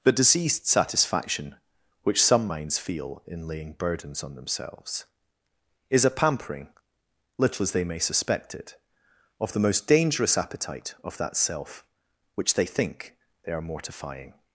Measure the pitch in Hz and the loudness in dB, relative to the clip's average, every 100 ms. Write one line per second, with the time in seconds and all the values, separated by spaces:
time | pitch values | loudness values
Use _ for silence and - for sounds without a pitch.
0 | 131 117 127 175 165 - - 104 85 - | 4 6 4 4 2 -2 2 2 4 2
1 | - 90 - - 71 - _ _ _ _ | 0 0 -4 -6 -8 -14 _ _ _ _
2 | - 101 - 120 107 78 76 - - 82 | 0 2 6 6 4 -4 -4 -4 -4 -6
3 | 69 69 - 87 80 80 78 78 87 82 | -6 -10 -10 -10 -6 -8 -8 -4 -2 -2
4 | 76 71 69 67 65 - - - - - | -6 -10 -10 -10 -8 -6 -8 -12 -10 -12
5 | - _ _ _ _ _ _ _ _ 131 | -12 _ _ _ _ _ _ _ _ 4
6 | 123 - 156 131 - 71 71 _ _ _ | 4 4 2 2 -6 -10 -12 _ _ _
7 | _ _ _ - 127 - 95 92 87 82 | _ _ _ 0 0 2 0 0 -2 -4
8 | - - - 104 - - - - _ _ | -2 -2 0 -4 -4 -14 -14 -20 _ _
9 | _ _ _ _ 110 110 104 98 - 151 | _ _ _ _ -4 2 2 2 4 4
10 | 165 135 113 - 78 85 - 67 - - | 4 2 2 2 -2 -6 -8 -8 -12 -12
11 | 82 - 82 - - 80 - - _ _ | -12 -6 -4 -2 -2 -4 -10 -16 _ _
12 | _ _ _ - 92 - 92 - 92 - | _ _ _ -2 0 2 0 0 -2 -4
13 | - _ _ _ - 82 82 78 - - | -20 _ _ _ -6 -6 -6 -8 -10 -12
14 | 71 67 65 - _ | -12 -12 -16 -20 _